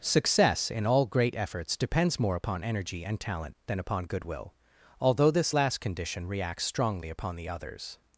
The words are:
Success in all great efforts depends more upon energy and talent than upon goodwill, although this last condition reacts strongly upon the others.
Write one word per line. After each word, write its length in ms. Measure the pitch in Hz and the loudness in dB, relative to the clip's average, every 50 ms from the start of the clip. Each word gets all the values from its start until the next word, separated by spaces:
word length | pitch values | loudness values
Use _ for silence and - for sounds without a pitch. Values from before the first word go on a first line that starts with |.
| - | -4
Success 680 | - - 156 - - - - 196 127 85 - - - | 2 2 2 2 4 4 6 6 4 4 0 -4 -4
in 160 | 113 113 107 | -2 0 2
all 180 | 110 123 139 135 | 4 4 4 4
great 300 | 107 - 131 120 123 - | 4 2 2 2 2 2
efforts 420 | - 104 - - 90 82 - - | -2 -4 -4 -4 -8 -4 -6 -2
depends 420 | - 127 - - 156 175 175 - - | -2 -2 0 2 2 2 2 2 2
more 160 | 120 101 90 | 2 2 2
upon 280 | 87 - 113 95 87 82 | 0 0 -2 -4 -2 -2
energy 420 | 117 113 104 92 - 95 85 85 | -2 -2 -2 -4 -4 -6 -6 -4
and 140 | 98 110 - | -6 -6 -4
talent 360 | - - 95 82 78 69 - _ _ | -4 -4 -4 -4 -4 -8 -10 _ _
than 120 | - 107 95 | -4 -4 -4
upon 280 | 90 - 110 92 90 | -2 -2 -4 -4 -2
goodwill, 480 | - - 90 80 82 78 64 53 - _ _ _ _ _ _ _ - - _ | -4 -4 -4 -4 -4 -6 -6 -8 -12 _ _ _ _ _ _ _ -20 -8 _
although 300 | 131 131 123 123 147 156 | 4 4 6 8 6 6
this 240 | 151 175 156 - | 6 4 2 4
last 280 | - 147 139 131 - - | 2 2 2 2 0 -2
condition 440 | - 101 90 87 87 - - 95 87 | -4 -4 -4 -2 -6 -6 -4 -6 -4
reacts 380 | 90 101 98 92 85 85 - - | -4 -4 -2 -2 -4 -4 -4 -6
strongly 440 | - - - 127 110 101 90 78 80 | -4 0 0 0 0 0 -2 -6 -8
upon 260 | 80 - - 92 87 | -8 -6 -6 -6 -6
the 140 | 85 82 82 | -6 -6 -6
others. 500 | 85 82 78 67 - - - - - _ _ _ _ | -6 -6 -8 -10 -12 -12 -14 -14 -16 _ _ _ _